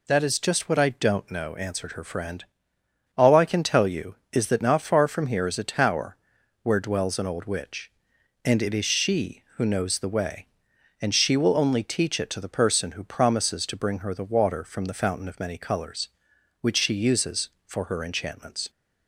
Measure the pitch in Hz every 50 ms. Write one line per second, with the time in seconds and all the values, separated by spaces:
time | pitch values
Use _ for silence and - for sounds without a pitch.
0 | _ - 143 147 147 143 - - - 185 170 - - - 165 147 143 143 120 _
1 | - 110 101 95 - - 92 87 80 78 82 - 95 92 87 - - 85 - -
2 | 82 - - 95 85 85 87 90 - _ _ _ _ _ _ _ _ _ _ _
3 | _ _ _ - 127 131 147 156 170 - - 175 160 - - 127 104 95 90 80
4 | 80 90 98 _ _ _ - 131 110 - 127 113 117 120 147 156 - - 175 151
5 | 147 147 - - 156 127 123 92 90 90 87 - 104 - - - 139 113 87 76
6 | 52 - - _ _ _ _ _ _ _ _ _ _ 120 107 101 92 104 104 98
7 | 95 95 90 - 95 95 85 87 87 101 101 85 67 _ - - - _ _ _
8 | _ _ _ _ _ _ _ _ _ 127 120 107 110 101 104 107 98 - - -
9 | - - 196 175 104 90 - _ _ _ _ - 123 107 101 95 90 92 - -
10 | - 95 104 110 98 80 - - - _ _ _ _ _ _ _ _ _ _ _
11 | - 104 101 - - - 139 139 151 180 - 147 147 139 131 117 110 - - -
12 | 170 160 - - - - - 101 98 92 - - 120 107 - - - 85 - 101
13 | 95 _ - - 127 120 117 110 - - - 92 - - - 104 - 101 98 92
14 | 101 101 92 - 98 98 113 117 107 95 87 80 80 - - 101 95 92 95 -
15 | - 101 87 - 92 90 - - 90 87 87 - - - 110 87 80 - - -
16 | - - _ _ _ _ _ _ _ _ _ _ - 117 - - - - 110 101
17 | 107 127 127 107 - 82 - - - - _ _ _ _ - 104 90 - 98 82
18 | 82 85 85 - - 80 - - - - - - - - _ _ _ _ _ _
19 | _